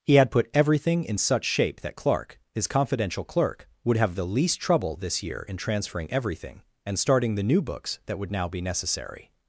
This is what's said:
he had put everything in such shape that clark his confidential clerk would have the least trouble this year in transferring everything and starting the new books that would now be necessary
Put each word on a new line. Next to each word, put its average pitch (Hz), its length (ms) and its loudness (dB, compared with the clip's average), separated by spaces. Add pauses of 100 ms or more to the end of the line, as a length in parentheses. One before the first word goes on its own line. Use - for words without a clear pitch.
he 143 120 6
had 135 160 8
put 120 220 2
everything 151 520 4
in 104 120 -2
such - 280 0
shape - 380 0
that - 140 -8
clark - 440 -2 (140)
his 110 120 -4
confidential 117 580 0
clerk - 440 -2 (160)
would 117 120 4
have 107 180 2
the 92 120 -4
least 123 340 0
trouble 98 360 0
this 90 260 -6
year 64 260 -8
in 95 80 -6
transferring 101 540 -4
everything 117 520 -6 (240)
and 101 120 -4
starting 120 360 2
the 101 80 -2
new 139 200 2
books - 440 -8
that 98 120 -6
would 98 120 -6
now 92 180 -2
be 90 120 -6
necessary 90 680 -6 (200)